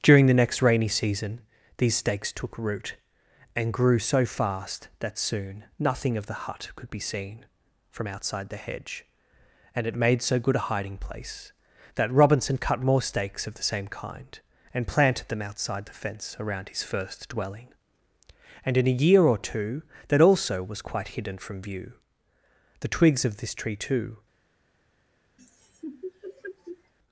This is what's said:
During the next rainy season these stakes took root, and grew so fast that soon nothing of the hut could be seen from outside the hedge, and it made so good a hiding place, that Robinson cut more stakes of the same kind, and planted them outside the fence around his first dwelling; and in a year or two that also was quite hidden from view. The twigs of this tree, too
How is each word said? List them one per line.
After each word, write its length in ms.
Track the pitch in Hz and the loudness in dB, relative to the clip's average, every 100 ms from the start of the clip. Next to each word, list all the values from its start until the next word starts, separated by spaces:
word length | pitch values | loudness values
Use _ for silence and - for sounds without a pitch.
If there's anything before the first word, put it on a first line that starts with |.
During 220 | - 143 | 10 10
the 80 | 131 | 10
next 300 | 123 120 - | 6 4 4
rainy 240 | 123 113 110 | 4 4 2
season 540 | - 107 101 104 117 _ _ _ - | 0 -2 -2 -4 -8 _ _ _ 0
these 180 | 120 | 0
stakes 360 | - - 104 - | 2 -2 -4 -6
took 260 | - 123 - | -8 -10 -6
root, 380 | 110 101 - - _ _ _ _ - | -4 -4 -8 -12 _ _ _ _ -8
and 180 | - 113 | -4 -2
grew 260 | 110 123 120 | 4 4 4
so 260 | - 135 | 4 2
fast 640 | 120 - 107 95 95 - - _ | 0 0 -2 -2 -8 -12 -14 _
that 180 | 107 - | -8 -4
soon 460 | - 107 98 101 - _ | -4 -4 -6 -12 -18 _
nothing 400 | 147 127 131 110 | -2 0 -2 -2
of 80 | |
the 220 | 104 107 - | -4 -8 -8
hut 240 | - - | -10 -14
could 140 | - - | -14 -12
be 100 | 104 | -10
seen 460 | - 104 98 110 - _ _ _ _ | -8 -8 -8 -14 -20 _ _ _ _
from 160 | - 107 | -8 -8
outside 420 | 98 - 101 101 | -6 -8 -8 -8
the 80 | 101 | -10
hedge, 480 | - - - - _ _ _ _ _ _ _ | -8 -10 -10 -14 _ _ _ _ _ _ _
and 100 | 123 | -4
it 80 | 113 | -4
made 300 | 113 120 123 | 2 2 2
so 160 | - 127 | 2 0
good 160 | 127 | 2
a 140 | 123 - | 0 0
hiding 280 | 104 98 98 | -4 -4 -8
place, 560 | - - - - - _ _ _ - - | -10 -10 -12 -14 -18 _ _ _ -12 -4
that 160 | 113 | 2
Robinson 440 | 131 143 139 - 131 | 6 6 6 2 -2
cut 260 | - 123 | -2 0
more 200 | 131 135 | 2 2
stakes 440 | - - 98 - - | 2 -4 -4 -8 -10
of 100 | - | -6
the 60 | |
same 260 | - 104 98 | -4 -4 -6
kind, 520 | - - - 131 - _ _ _ | -10 -12 -12 -16 -20 _ _ _
and 140 | 127 113 | -4 -2
planted 400 | - 139 120 - | 4 4 2 -4
them 140 | 107 | -6
outside 420 | 104 104 - 101 | -6 -8 -6 -6
the 80 | 101 | -8
fence 420 | - 104 104 - - | -10 -10 -8 -14 -8
around 300 | 107 98 98 | -6 -6 -8
his 120 | - | -10
first 460 | - 104 92 - - | -6 -4 -6 -12 -8
dwelling; 400 | 113 95 104 123 _ _ _ _ _ _ _ - - | -6 -6 -8 -18 _ _ _ _ _ _ _ -20 -8
and 140 | - 127 | 0 2
in 100 | 127 | 2
a 140 | 127 | 4
year 220 | 156 196 | 6 8
or 140 | 160 110 | 6 4
two 440 | - 113 104 139 - - - | -2 -6 -4 -6 -12 -20 0
that 140 | 143 | 6
also 420 | 175 196 - 92 | 6 6 0 -6
was 160 | 95 107 | -6 -10
quite 300 | - 107 95 | -6 -6 -6
hidden 280 | - 98 95 | -8 -8 -10
from 240 | - 98 | -10 -10
view. 300 | 95 95 90 - _ _ _ _ _ _ _ _ | -8 -10 -10 -18 _ _ _ _ _ _ _ _
The 80 | - | -6
twigs 380 | - 165 135 123 | 4 4 4 -2
of 120 | 104 | -4
this 160 | 113 | -10
tree, 220 | - 117 104 | -8 -8 -8
too 440 | - 131 107 107 _ _ _ _ _ _ _ _ _ _ _ _ _ _ _ _ 311 - 370 _ 381 - 392 - 349 349 _ _ _ | -2 -2 -2 -12 _ _ _ _ _ _ _ _ _ _ _ _ _ _ _ _ -16 -12 -14 _ -18 -14 -16 -14 -18 -18 _ _ _